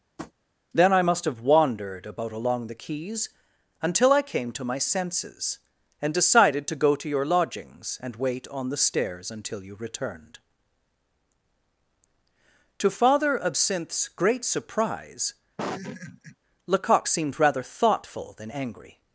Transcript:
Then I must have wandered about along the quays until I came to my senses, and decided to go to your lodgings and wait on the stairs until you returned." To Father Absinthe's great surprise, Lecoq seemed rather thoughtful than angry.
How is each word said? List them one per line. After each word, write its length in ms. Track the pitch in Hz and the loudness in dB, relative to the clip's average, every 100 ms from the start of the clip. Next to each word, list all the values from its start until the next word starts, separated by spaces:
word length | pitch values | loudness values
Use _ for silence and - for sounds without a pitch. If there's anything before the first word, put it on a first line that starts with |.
| _ - - _ _ _ _ | _ -16 -16 _ _ _ _
Then 180 | 156 185 | 4 6
I 100 | 190 | 6
must 220 | 175 175 | 4 2
have 160 | 160 113 | -2 -2
wandered 640 | 120 156 151 107 101 92 101 | 6 6 6 0 -6 -10 -10
about 260 | 107 113 | -8 -6
along 340 | 110 120 123 113 | -2 -2 -2 -4
the 80 | |
quays 540 | 117 - 151 175 220 - _ _ _ _ _ | -10 -8 -8 -6 -6 -8 _ _ _ _ _
until 320 | 165 175 254 | -2 2 4
I 100 | 277 | 4
came 300 | 285 147 120 | 2 -4 -4
to 120 | 117 | -6
my 140 | 123 135 | -6 -4
senses, 800 | - 190 180 175 73 - - - _ _ _ _ | -2 -2 -4 -6 -10 -8 -8 -8 _ _ _ _
and 140 | 151 | -2
decided 520 | 165 - 240 185 139 143 | 2 4 6 6 4 -4
to 80 | |
go 200 | 143 147 147 | 2 4 4
to 120 | 156 | 0
your 160 | 143 | -2
lodgings 760 | 143 180 151 - 69 - 120 - | 2 2 0 -4 -14 -14 -14 -8
and 160 | 127 107 | -10 -2
wait 300 | 131 127 - | -2 -2 -8
on 220 | 139 127 | -6 -4
the 60 | 139 | -2
stairs 540 | - 160 107 90 92 | 0 0 -4 -6 -10
until 320 | 110 - 107 | -10 -8 -8
you 120 | 95 | -10
returned." 640 | 101 113 - 127 82 78 - _ _ _ _ _ _ _ _ _ _ _ _ _ _ _ _ _ _ _ _ _ _ _ _ | -10 -10 -6 -8 -8 -18 -20 _ _ _ _ _ _ _ _ _ _ _ _ _ _ _ _ _ _ _ _ _ _ _ _
To 120 | 196 | -2
Father 500 | - 240 277 294 269 | 4 4 4 2 0
Absinthe's 680 | 180 139 - 185 160 - - | -2 -2 -2 -2 -4 -6 -8
great 360 | - 180 247 | 0 0 0
surprise, 920 | - 147 - - 220 87 78 - - - _ - - 185 190 - - - - - _ _ - | -4 -6 -4 -2 -2 -4 -10 -8 -8 -8 _ -8 -8 -6 -10 -12 -16 -18 -20 -20 _ _ -2
Lecoq 420 | 185 - 202 - | -2 4 2 4
seemed 320 | - 151 131 | -2 -2 4
rather 240 | 151 131 | 2 2
thoughtful 720 | - - 226 190 - 110 - | -8 2 2 2 -4 -10 -10
than 160 | - 107 | -12 -10
angry. 520 | 143 127 92 - _ _ | -6 -8 -10 -18 _ _